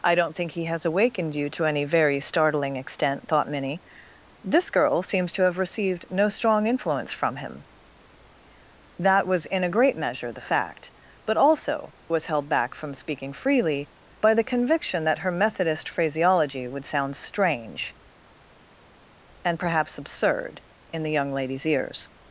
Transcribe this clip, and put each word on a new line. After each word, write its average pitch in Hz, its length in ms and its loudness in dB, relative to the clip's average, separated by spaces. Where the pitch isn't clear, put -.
"I 175 120 4
don't 165 200 0
think 170 180 -4
he 170 120 -4
has 165 180 -4
awakened 170 520 0
you 143 160 -2
to - 140 -2
any 147 200 0
very 147 340 4
startling 147 560 2
extent!" 139 520 -2
thought 151 200 2
Minnie. 139 360 -4
"This 247 280 2
girl 156 320 2
seems 180 300 -2
to 190 100 2
have 180 160 2
received 185 500 -2
no 190 180 2
strong 214 380 2
influence 175 480 -2
from 127 220 -2
him." 135 300 -12
That 190 300 4
was 180 180 0
in 185 180 -2
a 175 60 0
great 226 260 4
measure 127 360 -4
the 120 160 -14
fact; 117 440 -2
but 214 100 0
also, 285 560 2
Was 160 160 0
held 147 240 -2
back 123 240 0
from 147 180 -8
speaking 139 400 -8
freely, 160 560 0
by 220 140 6
the 220 100 4
conviction 247 600 0
that 156 140 0
her 180 120 -2
Methodist 175 560 0
phraseology 156 800 2
would 139 160 -8
sound 139 320 -2
strange, 117 800 -2
and 170 160 0
perhaps 165 380 0
absurd, - 640 -2
in 160 120 -4
the 156 100 -2
young 139 200 0
lady's 135 320 -4
ears. - 460 -2